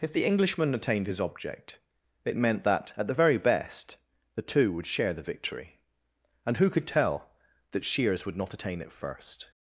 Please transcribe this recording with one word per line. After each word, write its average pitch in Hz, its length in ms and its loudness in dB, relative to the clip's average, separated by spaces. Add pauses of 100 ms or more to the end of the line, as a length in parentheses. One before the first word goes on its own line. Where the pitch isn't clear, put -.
If 156 100 -4
the 156 140 0
Englishman 175 480 2
attained 107 320 0
his 98 160 -2
object, - 560 -6 (480)
it 123 100 -2
meant 113 280 2
that, 98 340 2
at 104 100 -2
the 131 60 -2
very 143 260 4
best, - 600 0 (380)
the 110 60 -4
two 123 300 2
would 85 160 -6
share 101 260 0
the 78 80 -8
victory; - 600 -10 (640)
and 120 120 0
who 190 140 4
could - 160 0
tell 92 460 0 (400)
that 95 120 -2
Shears 110 400 2
would 87 120 -6
not 95 180 -6
attain 87 300 -6
it - 100 -12
first? - 580 -10 (200)